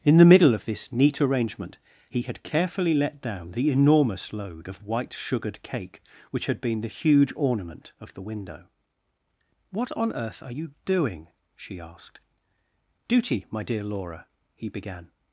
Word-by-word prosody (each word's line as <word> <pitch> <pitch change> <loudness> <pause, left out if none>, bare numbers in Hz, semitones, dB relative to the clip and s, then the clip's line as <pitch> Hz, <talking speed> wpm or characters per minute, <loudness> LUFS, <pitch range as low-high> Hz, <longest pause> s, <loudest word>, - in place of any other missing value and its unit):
In 150 +1 +7
the 170 - +12
middle 175 -8 +10
of - - -9
this 110 +1 -6
neat 140 +4 +3
arrangement 130 -6 -1 0.3
he 125 -1 -3
had 120 -1 -9
carefully 175 +1 0
let 145 0 -1
down 95 -8 -7
the 130 +10 0
enormous 140 - +3
load 90 -5 -9
of 95 +1 -12
white 115 +4 -4
sugared - - -5
cake - - -9 0.3
which - - -3
had - - -2
been 115 -2 -2
the 115 - -5
huge 140 +4 +3
ornament 110 - -3
of - - -16
the - - -12
window. 95 -6 -10 1.0
"What 235 +6 -4
on 225 0 -2
earth 115 -2 -7
are 130 - -12
you 150 +5 -8
doing?" 120 - -1 0.3
she 90 - -12
asked. 85 0 -18 0.9
"Duty, 245 0 +1
my 110 -1 -6
dear 110 -4 -3
Laura," 95 -5 -8 0.3
he 110 - -8
began. 95 -4 -11
120 Hz, 165 wpm, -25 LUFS, 100-150 Hz, 1.0 s, the